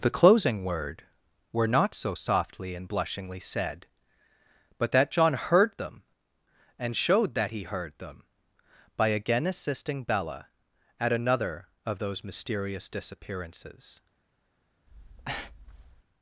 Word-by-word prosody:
The 120 - +4
closing 140 - +7
word 85 -3 -5 0.5
were 115 -1 +2
not 115 - +3
so - - -2
softly 95 -1 -1
and 90 +1 -10
blushingly 95 0 -4
said 90 - -1 0.9
but 120 0 -1
that 130 +2 +5
John 160 -3 +4
heard 195 - +4
them, - - -9 0.7
and 120 -1 -4
showed 195 - +4
that 105 -2 0
he 110 -4 -7
heard 85 -3 -7
them - - -14 0.7
by 110 - +3
again 115 +6 +1
assisting 145 -6 0
Bella - - -3 0.5
at 120 0 +1
another 120 +1 0 0.2
of - - -4
those 100 -1 -4
mysterious 100 -1 -1
disappearances. 90 -4 -7
115 Hz, 115 wpm, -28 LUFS, 95-135 Hz, 0.9 s, closing